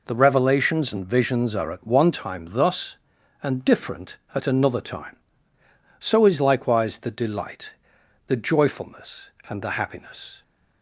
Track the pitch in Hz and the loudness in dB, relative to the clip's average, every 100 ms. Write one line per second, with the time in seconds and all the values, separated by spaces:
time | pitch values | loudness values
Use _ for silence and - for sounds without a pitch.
0 | - 117 139 135 131 139 - 160 139 104 | -6 4 4 6 2 2 2 -2 -2 -6
1 | 92 127 117 120 120 104 78 87 107 127 | 0 0 2 0 -2 -2 -6 -8 0 4
2 | 170 - 98 92 85 107 170 - - - | 4 0 -8 -10 -6 0 0 0 -10 -14
3 | _ _ _ _ 143 131 131 254 - 78 | _ _ _ _ -6 -2 2 0 0 -12
4 | 90 - _ 135 143 131 139 117 - 90 | -14 -18 _ -6 0 2 2 0 -6 -12
5 | - _ _ _ _ _ _ _ _ _ | -12 _ _ _ _ _ _ _ _ _
6 | - 226 214 151 139 135 135 113 110 - | 0 6 6 4 2 2 2 2 0 -4
7 | 120 104 113 101 - - - - _ _ | -10 -4 -4 -4 -8 -14 -18 -20 _ _
8 | _ _ _ 123 - 151 147 - - - | _ _ _ -4 0 2 2 0 -14 -14
9 | - - - _ - 101 101 95 101 - | -20 -20 -20 _ -12 -8 -6 -6 -6 -8
10 | - - - - _ _ _ _ | -18 -18 -18 -20 _ _ _ _